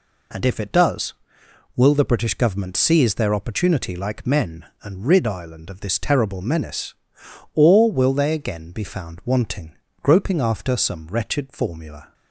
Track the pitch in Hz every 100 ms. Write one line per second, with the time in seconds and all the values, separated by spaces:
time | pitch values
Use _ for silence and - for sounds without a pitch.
0 | _ _ _ 101 123 - 104 175 160 87
1 | - - _ _ _ _ _ - 135 143
2 | 135 117 113 - 117 95 92 - - 165
3 | 120 - 104 104 - - 180 156 - 90
4 | 98 - 123 143 92 82 - _ 101 95
5 | 113 180 117 95 82 80 80 92 101 -
6 | - 139 107 95 98 160 113 - - _
7 | _ _ - - - - 156 202 233 147
8 | 131 135 143 156 143 82 82 90 104 98
9 | 82 82 - 127 113 - 80 _ _ _
10 | - 175 - 175 117 110 - 123 - 82
11 | 80 107 - - 135 - 107 82 78 73
12 | - _ _